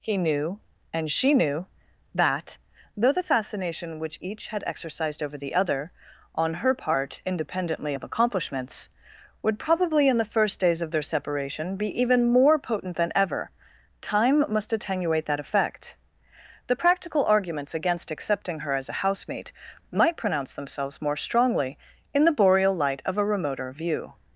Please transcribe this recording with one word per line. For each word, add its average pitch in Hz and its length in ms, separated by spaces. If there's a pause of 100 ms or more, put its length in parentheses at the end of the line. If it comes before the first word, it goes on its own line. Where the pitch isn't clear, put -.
He 208 140
knew, 165 420 (320)
and 160 200
she 285 240
knew, 160 320 (480)
that, 156 420 (400)
though 233 140
the 349 100
fascination 185 800
which 160 200
each 202 280
had 214 180
exercised 156 560
over 147 160
the 139 160
other, 170 380 (420)
on 165 220
her 226 180
part 143 500
independently 170 680
of 135 140
accomplishments, 139 840 (540)
would 214 160
probably 311 480
in 247 100
the 220 160
first 214 280
days 170 200
of 156 120
their 156 100
separation 147 720
be 208 260
even 240 300
more 269 280
potent - 360
than 170 180
ever, 170 380 (500)
time 254 480
must 214 240
attenuate 180 520
that 147 160
effect; - 560 (720)
the 254 80
practical 339 500
arguments 180 480
against 175 380
accepting 165 480
her 147 160
as 135 160
a - 100
housemate 190 500 (400)
might 262 260
pronounce 156 360
themselves 139 480
more 147 160
strongly 202 640 (340)
in 294 120
the 311 120
boreal 190 380
light 139 320
of 185 100
a 202 80
remoter 143 480
view. 147 400 (240)